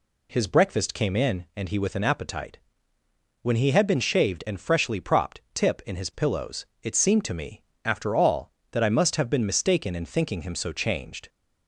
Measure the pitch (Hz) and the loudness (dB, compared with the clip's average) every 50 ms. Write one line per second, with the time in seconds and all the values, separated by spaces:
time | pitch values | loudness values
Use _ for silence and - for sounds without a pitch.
0 | _ _ _ _ _ _ - 127 107 92 - 151 196 - - 110 95 - - - | _ _ _ _ _ _ -2 -2 -2 4 4 4 4 6 2 -2 -2 -2 -2 -2
1 | 117 98 90 107 139 135 98 90 85 _ _ 101 98 87 101 101 95 95 - 98 | -2 0 2 2 0 0 0 -4 -8 _ _ -8 -6 -2 -2 -2 -2 -2 -2 -2
2 | 101 117 - - 90 - - 78 - - - _ _ _ _ _ _ _ _ _ | 0 0 -2 -2 -4 -8 -6 -8 -8 -8 -14 _ _ _ _ _ _ _ _ _
3 | _ _ _ _ _ _ _ _ _ 120 117 113 131 139 127 185 214 190 165 127 | _ _ _ _ _ _ _ _ _ 0 2 2 2 4 4 4 4 4 2 0
4 | - - - 190 147 104 90 78 - - 104 92 - - 165 160 - - 113 92 | 0 0 2 2 2 2 0 -4 -6 -8 -8 -8 0 0 0 0 2 -2 -4 -6
5 | - - 165 120 71 - - - _ _ _ - 208 208 - - - - 95 87 | 0 2 2 2 2 0 -8 -18 _ _ _ 0 0 0 0 -2 -8 -8 -8 -6
6 | 95 - _ - 147 147 98 76 62 57 - - - _ _ _ _ 113 - - | -6 -8 _ -2 -2 -2 0 -2 -4 -8 -10 -14 -14 _ _ _ _ -4 -2 0
7 | - 190 214 220 - - 90 82 73 65 110 - _ _ _ _ _ 113 110 - | 2 4 4 2 2 0 -6 -6 -6 -8 -10 -16 _ _ _ _ _ -4 -4 -2
8 | - 107 107 135 180 143 85 67 64 _ _ _ _ _ - 120 113 107 107 143 | -2 0 2 4 4 4 2 0 -6 _ _ _ _ _ 0 2 2 4 4 4
9 | 180 - - - 139 117 139 131 110 98 - - - 190 185 170 - 98 87 87 | 2 2 0 -2 0 0 0 0 0 0 -2 0 2 2 0 2 0 -4 -4 -4
10 | 85 - - - 95 - 107 87 76 90 85 - - 90 78 - - 117 95 69 | -6 -2 -2 -2 -2 -2 -4 -6 -6 -6 -8 -6 -6 -6 -6 -2 -2 -2 -2 -2
11 | 65 58 - - - - _ _ _ _ _ _ _ | -6 -12 -14 -16 -16 -18 _ _ _ _ _ _ _